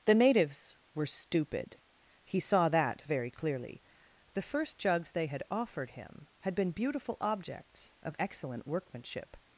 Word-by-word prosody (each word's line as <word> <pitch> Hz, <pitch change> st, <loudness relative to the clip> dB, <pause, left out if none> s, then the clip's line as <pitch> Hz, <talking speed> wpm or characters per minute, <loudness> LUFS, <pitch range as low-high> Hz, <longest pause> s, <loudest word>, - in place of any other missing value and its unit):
The 215 Hz, -, +9 dB
natives 215 Hz, -, +6 dB, 0.2 s
were 150 Hz, -1 st, 0 dB
stupid, 155 Hz, +2 st, 0 dB, 0.5 s
he 190 Hz, -, 0 dB
saw 180 Hz, -2 st, +6 dB
that 155 Hz, -6 st, +3 dB
very 135 Hz, -5 st, -1 dB
clearly. 135 Hz, -2 st, -4 dB, 0.5 s
The 195 Hz, -, -1 dB
first 295 Hz, -, -2 dB
jugs 170 Hz, -4 st, +2 dB
they 165 Hz, -2 st, 0 dB
had 140 Hz, -2 st, -5 dB
offered 200 Hz, -, -3 dB
him 150 Hz, +4 st, -15 dB
had 190 Hz, -1 st, -3 dB
been 190 Hz, -2 st, +2 dB
beautiful 245 Hz, -, -2 dB
objects, 210 Hz, -4 st, -4 dB
of 160 Hz, -1 st, -8 dB
excellent 145 Hz, -, -2 dB
workmanship. 155 Hz, -6 st, -6 dB
170 Hz, 145 wpm, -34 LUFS, 145-205 Hz, 0.5 s, The